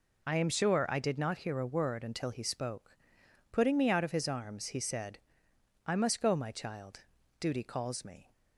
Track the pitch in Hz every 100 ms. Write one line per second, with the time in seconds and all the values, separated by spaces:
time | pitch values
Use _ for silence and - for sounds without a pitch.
0 | _ _ - 160 165 - 208 175 - 139
1 | 143 139 151 185 180 135 127 156 151 117
2 | 117 117 127 120 113 - 127 104 _ _
3 | _ _ _ _ _ - 240 285 262 175
4 | 165 165 147 131 107 104 - 135 - 123
5 | 101 101 _ _ _ _ _ _ - 180
6 | 226 - 226 170 113 - 113 107 98 -
7 | - _ _ _ 165 127 113 131 120 123
8 | 98 80 - _ _